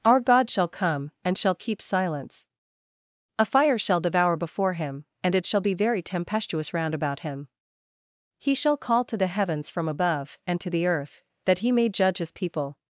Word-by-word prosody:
"Our 235 +4 +7
God 250 -1 +5
shall 180 -6 +2
come, 155 -5 -2
and 180 +1 +1
shall 195 -3 +3
keep 215 +4 -6
silence: 175 -8 -3 0.9
a 220 - +5
fire 270 +2 +4
shall 190 -4 +2
devour 175 0 +3
before 185 +3 -2
Him, 150 -4 -6 0.2
and 180 0 +2
it 185 -2 +1
shall 205 - +2
be 195 0 0
very 210 +1 +1
tempestuous 175 -2 -3
round 160 -2 -1
about 145 -2 -3
Him. 140 -3 -8 0.9
He 275 -1 +1
shall 295 +2 +3
call 240 -2 +2
to 225 - -5
the 190 -2 +2
heavens 175 -6 -2
from 170 -2 -3
above, 155 -3 -2
and 175 0 -1
to 180 - -1
the 170 0 +1
earth, 150 -5 -2 0.2
that 185 -1 +4
He 240 +5 +1
may 235 -1 +3
judge 190 -2 +2
His 170 -4 -4
people." 150 -6 -5
180 Hz, 190 wpm, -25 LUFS, 160-210 Hz, 0.9 s, Our